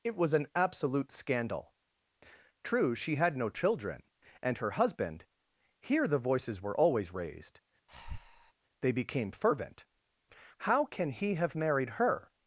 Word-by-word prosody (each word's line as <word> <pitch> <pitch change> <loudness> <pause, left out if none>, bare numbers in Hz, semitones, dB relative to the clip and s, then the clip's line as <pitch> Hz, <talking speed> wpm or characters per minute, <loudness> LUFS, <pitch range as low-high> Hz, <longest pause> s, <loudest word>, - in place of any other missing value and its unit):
It 230 -1 -2
was 170 -4 +2
an 150 -3 +3
absolute 150 -7 +1
scandal! 120 -5 -3 0.9
True, 120 - +2
she 150 +5 -1
had 170 -2 +3
no 115 -4 -1
children, - - -1 0.4
and - - 0
her - - -2
husband... 80 -1 -1 0.5
Here 290 +1 +2
the 145 - +3
voices 125 -5 -1
were 100 +2 -5
always 90 -4 +4
raised; 90 -2 -9 1.2
they 130 - +3
became 125 -4 -2
fervent. 225 +3 -1 0.7
How 295 - +4
can 180 - -3
he 200 +8 -1
have 170 0 -1
married 145 -6 +1
her? 115 - +1
140 Hz, 135 wpm, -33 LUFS, 115-175 Hz, 1.2 s, always